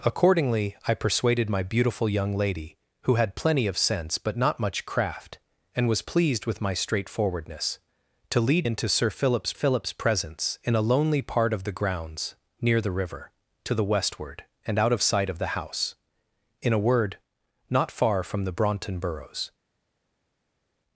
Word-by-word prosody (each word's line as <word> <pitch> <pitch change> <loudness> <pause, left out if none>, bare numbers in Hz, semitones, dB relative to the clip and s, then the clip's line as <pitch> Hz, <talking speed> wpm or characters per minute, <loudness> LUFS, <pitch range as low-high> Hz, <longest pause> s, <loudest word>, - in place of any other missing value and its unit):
Accordingly 125 - +3
I 115 - +3
persuaded 120 +2 +2
my 100 -2 +1
beautiful 115 +3 +1
young 100 -1 0
lady, 90 -6 -2 0.3
who 130 - +4
had 115 -4 +1
plenty 145 -8 +2
of 95 -3 -3
sense 80 -1 +2
but - - -4
not - - +1
much - - -2
craft, - - -3 0.4
and 125 -1 +2
was 110 -2 +2
pleased 145 -10 +1
with 115 -1 -3
my 100 -2 0
straightforwardness, 95 -3 -2 0.5
to 120 - +3
lead 145 +9 +3
into 115 -1 -1
Sir 110 +4 +4
Philip's 115 -6 0
Philip's 115 - 0
presence 90 -4 -1
in 120 - +1
a 110 - +3
lonely 140 +6 +3
part 115 -3 0
of 95 -3 -3
the 105 - -3
grounds 90 -5 -4 0.3
near 115 -1 +4
the 105 -3 -2
river, 95 -1 -5 0.3
to 125 - -1
the 110 -2 +1
westward, 100 -2 -2 0.2
and 110 -1 0
out 115 +3 +4
of 115 - +2
sight 100 -1 +4
of 90 - -4
the - - -2
house; - - -3 0.7
in 120 - +2
a 105 -1 +2
word, 115 -5 +2 0.5
not - - +2
far 100 -4 +1
from 100 +2 -4
the 95 - -3
Braunton 100 -1 -1
Burrows. 80 -7 -5
105 Hz, 165 wpm, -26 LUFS, 95-120 Hz, 0.7 s, who